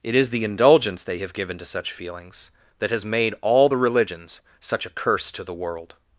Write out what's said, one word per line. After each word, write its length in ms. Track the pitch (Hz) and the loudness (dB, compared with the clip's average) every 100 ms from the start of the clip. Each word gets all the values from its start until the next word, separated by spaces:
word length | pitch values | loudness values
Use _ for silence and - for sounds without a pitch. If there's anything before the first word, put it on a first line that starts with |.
It 120 | 113 | 2
is 160 | 123 127 | 2 2
the 120 | 117 | -2
indulgence 600 | 107 101 127 156 107 90 | -4 4 8 8 4 -6
they 160 | - 90 | -8 -8
have 140 | 92 | -6
given 260 | - 92 90 | -8 -8 -8
to 60 | |
such 260 | 87 90 - | -8 -8 -8
feelings 580 | - 87 87 87 - - _ _ _ | -12 -12 -12 -16 -16 -16 _ _ _
that 120 | 104 | -4
has 140 | 113 | -2
made 300 | 104 113 113 101 | -2 0 0 -2
all 280 | 110 123 139 | 2 6 6
the 100 | 131 | 4
religions 640 | 127 120 110 85 85 - _ _ | 2 2 0 -4 -14 -18 _ _
such 260 | - 113 95 | -6 -6 -6
a 40 | |
curse 400 | - - 101 - | -4 -2 -2 -4
to 120 | - | -12
the 100 | 92 | -12
world. 420 | 87 87 85 82 - _ | -8 -8 -8 -12 -20 _